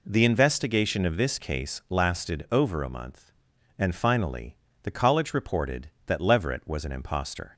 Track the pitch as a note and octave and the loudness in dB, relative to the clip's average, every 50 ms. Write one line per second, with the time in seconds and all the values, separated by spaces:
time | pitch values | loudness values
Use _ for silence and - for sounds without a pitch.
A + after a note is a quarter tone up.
0 | _ - G2+ A2 A#2 A#2 A#2 G#2+ C3+ D3+ D3 - - A#2 A2+ G#2+ G#2+ - - G#2 | _ 0 4 4 4 6 6 6 4 4 4 0 -2 0 0 0 0 0 0 0
1 | F#2 F2 D#2+ F2 A#2+ C3+ - - - - D2+ C2 C2+ - - - _ _ F#2 F#2 | 0 0 2 0 -2 -2 -2 -6 -6 -4 -4 -4 -4 -6 -10 -14 _ _ 0 2
2 | F2+ F2+ F2 - - - E2 C#2+ - - - C3+ D3+ A#2 F2+ D2+ C#2 B1+ B1 B1 | 2 2 0 -2 -4 -6 -6 -6 -4 0 0 2 2 2 -2 -4 -4 -4 -8 -10
3 | A#1+ B1+ - - _ _ _ _ _ _ _ _ _ _ _ - G2+ F#2 E2+ - | -12 -12 -14 -18 _ _ _ _ _ _ _ _ _ _ _ 0 0 0 0 2
4 | - A#2+ B2 A#2+ G2 D2 B1+ A#1+ A#1 B1 - _ _ _ _ _ _ - - - | 2 2 4 4 2 -2 -4 -8 -10 -12 -16 _ _ _ _ _ _ -10 -4 2
5 | - B2+ C#3+ D#3+ D#3 - - C#3 - - - E2+ C#2+ C2 B1+ B1 C2+ D2+ _ _ | 2 4 4 4 0 -2 -4 -6 -4 -2 -2 -2 -2 -2 -4 -8 -10 -14 _ _
6 | _ - F#2 D2+ - G2 A#2+ A#2 E2+ C#2+ B1+ - _ - D#2 D2+ D2+ D2+ C2+ C2 | _ -4 -2 0 4 4 4 4 4 -2 -6 -6 _ -6 -6 -4 -4 -6 -8 -8
7 | C2+ - D#2 C#2+ C#2 - - - - - - | -6 -4 -4 -4 -4 -6 -10 -12 -14 -14 -16